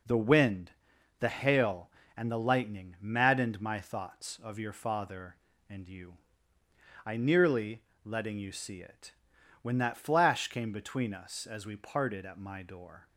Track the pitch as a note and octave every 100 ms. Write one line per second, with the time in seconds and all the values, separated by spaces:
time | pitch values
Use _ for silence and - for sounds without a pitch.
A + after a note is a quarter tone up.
0 | - A#2+ A2 D3+ C3 F#2+ F2 _ _ _
1 | _ _ A#2 - C#3 C#3 A2+ F2+ E2+ _
2 | _ - A#2 A2+ A2+ B2+ G#2+ G2 F2+ F2
3 | G2+ A#2 B2+ C3 A#2+ G2+ A2 G#2+ - G#2+
4 | F#2 - - - A2+ G#2 G#2+ G2+ A#2 G#2+
5 | F#2+ F#2+ F2+ - _ _ _ G2 F2+ F#2
6 | F2+ F2 _ _ _ _ _ _ - -
7 | A2 A2+ B2+ F3 F3 B2+ G#2+ A2+ _ _
8 | G#2+ A2 G#2+ G#2 G2 - - F#2+ E2+ -
9 | - _ _ _ _ _ A#2+ B2 A#2+ -
10 | - D#3+ E3+ B2+ - B2+ A2+ G#2 - C3+
11 | A#2 F#2+ F2+ - - G#2+ G#2 G#2 - D3
12 | C3 G2 F#2+ F2+ G2 F#2+ F2+ F#2 F2 D2
13 | _